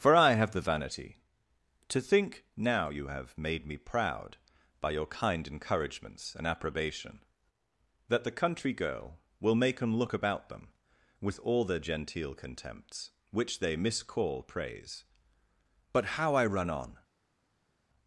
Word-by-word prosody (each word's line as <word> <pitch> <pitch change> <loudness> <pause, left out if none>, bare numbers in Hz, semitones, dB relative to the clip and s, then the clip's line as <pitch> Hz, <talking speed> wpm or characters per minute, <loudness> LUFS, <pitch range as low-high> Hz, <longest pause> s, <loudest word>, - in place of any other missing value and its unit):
For 145 +3 +10
I 170 -6 +11
have 110 -1 +4
the 95 -4 -2
vanity 75 -6 -2 0.7
to 130 - +2
think, 200 +9 +3
now 120 -9 +2
you 70 -1 -7
have 65 -3 -9
made 80 0 -3
me 75 -1 -7
proud - - -2 0.4
by 70 - 0
your 75 0 -1
kind 80 -1 -1
encouragements 75 0 -4
and - - -5
approbation, 80 -1 -3 0.9
that 120 +1 +3
the 120 - -2
country 165 -1 0
girl 85 - -5 0.2
will 110 +2 +4
make 125 +2 +4
'em 115 -3 +1
look 120 0 +1
about 100 -1 -1
them, - - -15 0.5
with 100 0 -2
all 120 0 +3
their 80 - -2
genteel 75 -4 -4
contempts, 65 -2 -11 0.2
which - - -1
they 80 - +1
miscall 115 - -1
praise. - - -8 0.9
But - - +2
how 155 -1 +3
I 130 -4 +6
run 95 -4 0
on! 70 -5 -6
100 Hz, 145 wpm, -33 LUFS, 75-120 Hz, 0.9 s, I